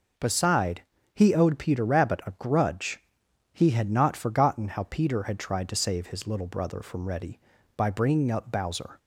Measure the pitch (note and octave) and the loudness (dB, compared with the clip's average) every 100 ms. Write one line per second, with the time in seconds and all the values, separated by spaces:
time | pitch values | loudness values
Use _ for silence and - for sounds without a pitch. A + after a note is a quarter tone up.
0 | _ _ A#2+ - F3 D#3 F#2 E2+ _ _ | _ _ -2 2 2 2 0 -4 _ _
1 | _ - G#3 D#3+ E3 D3 - B2+ A2 D3 | _ 4 4 6 4 2 0 0 2 2
2 | B2+ F#2 - - A#2+ D3+ A2+ F#2 - - | 2 0 -4 -10 0 2 2 -2 -10 -10
3 | _ _ _ _ _ - E3+ A#2 G#2 A2 | _ _ _ _ _ 2 2 4 0 2
4 | C#3+ - A#2 A2+ C#3 - G2+ - G2 - | 2 0 -2 2 2 2 -6 -6 -6 -2
5 | D#3 A#2 G2 G2+ - F#2+ F#2 G#2+ - F2+ | -2 -2 -4 -8 -4 -4 -2 -4 -2 -4
6 | F2+ F#2 - G#2 F2+ F#2+ F2+ - - F#2 | -6 -10 -6 -6 -6 -6 -6 -8 -10 -8
7 | F#2 F2 F2 - _ _ _ - G#2 G2+ | -6 -6 -8 -14 _ _ _ -2 -2 2
8 | A#2+ D#3 C3+ A2+ - A2 F2+ - - - | 2 2 2 -2 -2 -4 -4 -6 -10 -16